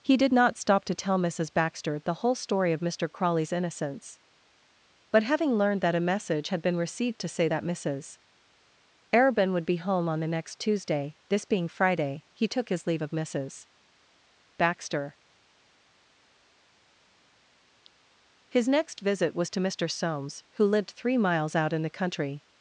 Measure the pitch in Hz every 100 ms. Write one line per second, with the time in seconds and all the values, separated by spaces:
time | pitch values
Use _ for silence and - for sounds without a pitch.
0 | - 262 262 247 247 - - 196 - 180
1 | 196 190 170 - 156 - 160 - 160 151
2 | 180 165 240 254 - 196 180 160 170 -
3 | 160 - 180 170 156 175 175 - 147 139
4 | - - _ _ _ _ _ _ _ _
5 | _ 220 220 302 311 220 202 202 175 170
6 | 175 196 - 156 147 180 180 175 170 -
7 | 240 226 170 - 165 156 156 175 160 139
8 | - - _ _ _ _ _ _ _ _
9 | _ 226 269 220 190 180 165 175 175 185
10 | 170 160 160 165 - - 220 208 - 151
11 | 143 - _ 208 - 196 170 - 190 175
12 | 139 147 _ - 220 262 240 175 - 165
13 | 151 160 160 147 135 - - _ _ _
14 | _ _ _ _ _ - 170 175 - 151
15 | 143 - _ _ _ _ _ _ _ _
16 | _ _ _ _ _ _ _ _ _ _
17 | _ _ _ _ _ _ _ _ - _
18 | _ _ _ _ _ 247 233 285 320 -
19 | 196 202 165 170 175 190 185 - 165 -
20 | 170 151 139 - _ - 202 208 196 -
21 | 240 254 196 165 151 165 156 160 160 -
22 | 180 - 143 143 _ _